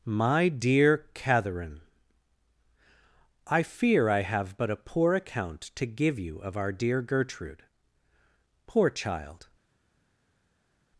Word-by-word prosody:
"MY 120 +11 +3
DEAR 145 +2 +4
CATHERINE, 95 - -1 1.6
"I 160 +2 +3
fear 190 - +2
I 100 -1 +2
have 100 -1 -4
but 120 -3 -2
a 105 0 -5
poor 170 +8 +1
account 100 - -4
to - - -3
give 145 +5 -1
you 85 -5 -9
of 95 -1 -10
our 100 -1 -3
dear 120 +6 -1
Gertrude. 130 +1 -4 1.0
Poor - - +3
child! - - -8
120 Hz, 110 wpm, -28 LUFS, 100-150 Hz, 1.6 s, DEAR